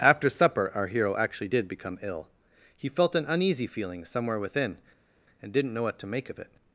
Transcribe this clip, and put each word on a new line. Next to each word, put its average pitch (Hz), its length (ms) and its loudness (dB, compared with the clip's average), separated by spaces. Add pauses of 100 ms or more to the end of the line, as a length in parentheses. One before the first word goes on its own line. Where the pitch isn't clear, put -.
After 143 300 6
supper, - 420 2
our 101 140 0
hero 101 280 2
actually 107 340 -2
did 107 200 0
become 92 340 -8
ill. 87 280 -8 (480)
He 139 120 -8
felt 170 280 2
an 156 100 0
uneasy 160 400 0
feeling 90 400 -6
somewhere 117 340 -2
within, 104 400 -2 (640)
and 104 100 -14
didn't 131 220 0
know 117 80 -2
what 110 160 -2
to 101 80 -10
make 123 240 -6
of - 80 -12
it. - 140 -16 (220)